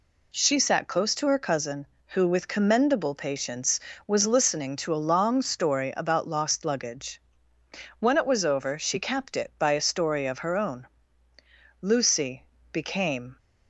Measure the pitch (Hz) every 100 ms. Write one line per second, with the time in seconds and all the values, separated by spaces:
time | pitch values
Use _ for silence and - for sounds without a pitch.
0 | _ _ _ - - 277 - 180 - 175
1 | 214 - 294 277 - 160 147 143 139 _
2 | _ 190 180 180 - 208 202 226 285 254
3 | 170 190 143 143 - 123 127 - - -
4 | - 208 202 254 247 160 135 139 - 156
5 | 156 170 214 262 254 - 165 135 131 -
6 | 165 160 - 151 151 - 160 135 120 127
7 | - - _ _ _ _ _ - - -
8 | 220 302 269 240 170 139 135 151 - -
9 | - 269 - 127 - _ 151 147 - -
10 | 160 151 135 127 165 180 208 123 127 _
11 | _ _ _ - _ - - _ 185 240
12 | - - 131 127 _ _ _ 175 - 196
13 | 180 131 123 127 _ _